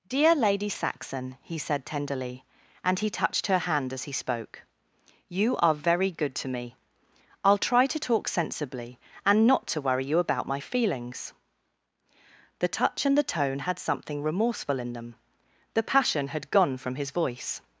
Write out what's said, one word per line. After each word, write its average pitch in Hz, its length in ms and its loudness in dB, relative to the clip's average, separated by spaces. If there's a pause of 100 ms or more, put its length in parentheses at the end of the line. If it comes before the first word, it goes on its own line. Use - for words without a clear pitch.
(100)
Dear 302 240 4
Lady 208 320 2
Saxon,' 131 720 -6
he 165 160 -8
said 143 280 -2
tenderly, 135 580 -4 (400)
and 185 160 0
he 214 100 0
touched - 380 -2
her 190 120 4
hand 139 340 -2
as 131 100 -8
he - 80 -8
spoke,' - 520 -6 (680)
you 208 280 2
are 160 180 6
very 175 360 2
good 143 240 -2
to - 140 -4
me. 123 260 -4 (720)
I'll 202 140 8
try 247 280 4
to - 120 -6
talk - 280 0
sensibly 127 720 -4 (260)
and 214 220 6
not 262 200 2
to - 140 -2
worry 131 220 2
you 143 160 2
about 143 280 0
my 139 120 -2
feelings.' 139 720 -2 (1300)
The 180 80 0
touch - 380 -2
and 277 120 4
the 294 60 2
tone 139 360 0
had 175 200 -4
something 147 420 -4
remorseful 160 580 -2
in 120 140 -4
them. 117 220 -10 (600)
The 220 80 2
passion 156 460 0
had 151 220 -6
gone 143 240 4
from 127 200 -4
his 139 160 -4
voice. 139 500 -4 (200)